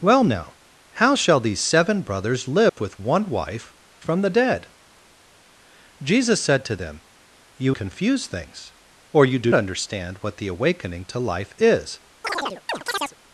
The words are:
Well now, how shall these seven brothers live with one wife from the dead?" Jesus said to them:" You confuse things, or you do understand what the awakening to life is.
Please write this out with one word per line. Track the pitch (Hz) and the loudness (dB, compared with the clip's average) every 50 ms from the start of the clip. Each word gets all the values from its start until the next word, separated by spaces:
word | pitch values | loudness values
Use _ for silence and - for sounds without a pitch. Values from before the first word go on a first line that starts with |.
Well | 170 190 247 269 247 | 6 6 6 6 6
now, | 170 110 87 78 - - _ _ _ _ _ _ _ - | 2 2 -2 -4 -12 -18 _ _ _ _ _ _ _ -2
how | - 220 262 285 | 2 2 2 4
shall | - - - 160 135 | 2 4 4 4 4
these | 113 113 101 - | 2 0 -2 -2
seven | - - - 160 175 220 214 196 | -2 2 4 4 4 2 -2 -4
brothers | 147 - 98 95 95 110 127 120 - | -4 -4 -6 -4 -2 -2 -4 -4 -4
live | 131 135 190 226 196 - - | -2 0 2 2 2 2 0
with | 110 95 - - | -8 -8 -8 -8
one | 95 113 151 208 214 196 | -2 0 0 0 0 -2
wife | 127 95 76 71 98 117 - - _ _ _ _ _ _ | -4 -4 -4 -4 -8 -10 -12 -14 _ _ _ _ _ _
from | - - 160 185 | -4 -2 -2 0
the | 202 196 | 0 2
dead?" | 180 233 254 262 190 - - - _ _ _ _ _ _ _ _ _ _ _ _ _ _ _ _ _ _ _ _ - - - - _ _ | 2 2 2 2 0 -4 -6 -14 _ _ _ _ _ _ _ _ _ _ _ _ _ _ _ _ _ _ _ _ -20 -20 -20 -20 _ _
Jesus | 139 135 196 262 254 233 214 - | -2 2 2 2 4 2 0 2
said | - - 139 135 - | 2 2 2 2 2
to | - 110 | -4 -6
them:" | 87 92 78 73 78 _ _ _ _ _ _ _ _ _ _ _ | -6 -6 -10 -10 -14 _ _ _ _ _ _ _ _ _ _ _
You | - 131 131 | -2 0 0
confuse | 131 - 104 95 - - 180 233 277 254 - | 0 0 -4 -10 -6 -2 0 0 0 0 -2
things, | - - 87 78 - - - - - _ _ _ _ _ _ _ _ | -6 -8 -10 -10 -12 -18 -20 -20 -20 _ _ _ _ _ _ _ _
or | - 156 139 | 6 6 6
you | 127 131 131 | 6 4 0
do | 110 117 113 | 2 2 2
understand | 127 104 92 92 - - - - 98 87 87 95 - | 2 2 -2 -6 -8 -8 -8 -8 -8 -8 -8 -10 -8
what | - 104 - - | -8 -8 -8 -6
the | 107 95 | -6 -6
awakening | 90 85 123 165 180 - - 95 87 87 92 | -4 -2 -2 -2 -2 -2 -8 -10 -10 -10 -12
to | - - 123 | -8 -6 -4
life | 127 110 87 90 98 - - - | -4 -4 -4 -4 -6 -10 -4 2
is. | 220 233 196 95 76 - - - _ _ _ _ - - - - 285 - 190 160 _ - - - 269 - 453 403 302 - - _ _ _ | 2 4 4 2 -2 -8 -16 -16 _ _ _ _ -10 -8 -8 -6 -6 -8 -10 -10 _ -10 -10 -8 -8 -8 -6 -6 -6 -6 -8 _ _ _